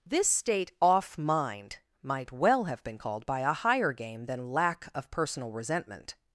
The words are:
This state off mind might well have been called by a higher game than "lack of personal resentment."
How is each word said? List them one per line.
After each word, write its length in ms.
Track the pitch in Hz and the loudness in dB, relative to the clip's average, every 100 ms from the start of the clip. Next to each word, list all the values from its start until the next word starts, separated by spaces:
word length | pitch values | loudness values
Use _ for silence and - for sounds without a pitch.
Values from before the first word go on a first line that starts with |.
This 220 | - 320 403 | 0 2 4
state 440 | - - 202 180 _ | 2 2 0 -2 _
off 360 | 175 190 - - | 6 6 2 -4
mind 600 | 151 156 135 101 101 - _ _ | 0 2 0 -6 -12 -18 _ _
might 300 | 135 135 127 | -6 -6 -6
well 320 | 127 185 262 | 2 4 4
have 180 | 180 123 | 0 -6
been 140 | - 110 | -8 -8
called 300 | 110 107 - | -6 -6 -4
by 140 | 131 | 0
a 120 | 135 | 0
higher 400 | 160 233 262 180 | 0 2 2 0
game 360 | 123 113 113 120 | -2 -10 -10 -8
than 260 | 127 123 | -6 -2
"lack 380 | 139 175 170 - | 0 0 0 -8
of 160 | - - | -10 -6
personal 400 | - 156 - 117 | -4 -4 -4 -6
resentment." 640 | 110 113 - - 95 62 - _ | -8 -2 -2 -4 -14 -14 -18 _